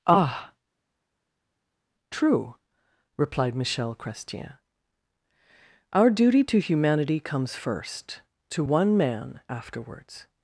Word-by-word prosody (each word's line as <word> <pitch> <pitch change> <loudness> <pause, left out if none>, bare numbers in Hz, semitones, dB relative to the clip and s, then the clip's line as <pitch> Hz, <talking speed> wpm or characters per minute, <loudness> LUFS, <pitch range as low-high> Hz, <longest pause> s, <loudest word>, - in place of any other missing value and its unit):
"Ah! - - +3 1.6
true," 230 - 0 0.6
replied 130 -4 -1
Michel 125 -2 -3
Chrestien. 110 -1 -12 1.4
"Our 210 +6 +7
duty 245 +4 +5
to 220 - +2
Humanity 150 -3 +1
comes 130 -5 -5
first; - - -8 0.3
to 160 -4 -3
one 155 +8 +2
man 125 - -1
afterwards." - - -13
150 Hz, 85 wpm, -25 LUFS, 130-205 Hz, 1.6 s, Our